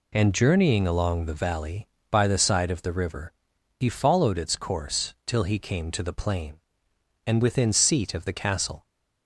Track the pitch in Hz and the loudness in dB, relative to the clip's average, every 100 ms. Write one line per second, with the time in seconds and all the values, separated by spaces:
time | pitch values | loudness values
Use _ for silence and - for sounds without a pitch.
0 | _ 107 107 92 123 185 180 107 92 85 | _ 2 4 4 4 6 4 4 2 2
1 | 87 85 80 78 90 80 78 95 - _ | 2 0 -4 -4 -4 -4 -6 -8 -12 _
2 | _ 107 104 95 - 95 87 87 90 87 | _ 2 2 2 2 2 0 -4 -4 -4
3 | 87 - 80 _ _ _ _ _ 123 - | -4 -6 -14 _ _ _ _ _ -4 2
4 | 139 180 135 87 78 - - 87 73 - | 2 4 2 0 -4 -6 -4 -6 -4 -6
5 | - - - 117 90 104 - 92 80 - | -6 -10 -4 -2 0 -2 -4 -6 -6 -6
6 | 87 - 107 92 78 76 _ _ _ _ | -6 -6 -4 -4 -6 -14 _ _ _ _
7 | _ _ - 113 120 135 113 101 - 151 | _ _ 0 2 2 2 2 2 2 2
8 | 92 85 95 - 104 95 - 78 _ _ | -2 -6 -6 -4 -2 -2 -4 -8 _ _
9 | _ _ | _ _